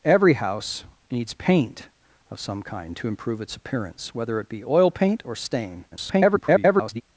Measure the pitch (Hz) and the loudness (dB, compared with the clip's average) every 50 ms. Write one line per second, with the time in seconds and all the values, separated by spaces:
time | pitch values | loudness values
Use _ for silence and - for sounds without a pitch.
0 | _ 139 180 202 196 180 139 104 113 95 98 107 - - - - - - _ _ | _ 4 4 6 6 4 4 4 0 -4 -4 -6 -8 -10 -12 -12 -14 -18 _ _
1 | _ _ 127 120 120 110 - _ - - 185 170 123 107 - - - - _ _ | _ _ -6 -6 -6 -6 -10 _ 0 2 4 4 2 0 -6 -18 -20 -20 _ _
2 | _ _ _ _ _ _ - - - - 101 101 101 - 110 95 85 82 85 - | _ _ _ _ _ _ -16 -14 -10 -10 -10 -10 -10 -10 -12 -10 -10 -10 -10 -8
3 | - 117 107 - - 120 113 107 110 - - - _ - - 123 104 85 - - | -6 -6 -6 -6 -6 -6 -6 -6 -8 -12 -12 -14 _ -6 -6 -6 -6 -8 -12 -14
4 | - - - 120 113 113 113 110 101 _ - 104 110 120 143 170 185 180 - - | -16 -12 -8 -8 -6 -4 -4 -4 -4 _ -12 -12 -4 0 4 4 4 4 4 2
5 | 190 190 214 226 - 127 113 - - - - 123 113 92 87 87 87 _ - - | 2 2 2 -2 -6 -10 -10 -10 -8 -6 -6 -6 -6 -6 -12 -16 -16 _ -16 -14
6 | - - - 190 190 202 202 190 - - 165 202 101 190 190 196 - - - 120 | -10 0 2 4 6 6 4 2 2 4 4 6 6 4 4 4 0 0 -8 -10
7 | _ _ _ | _ _ _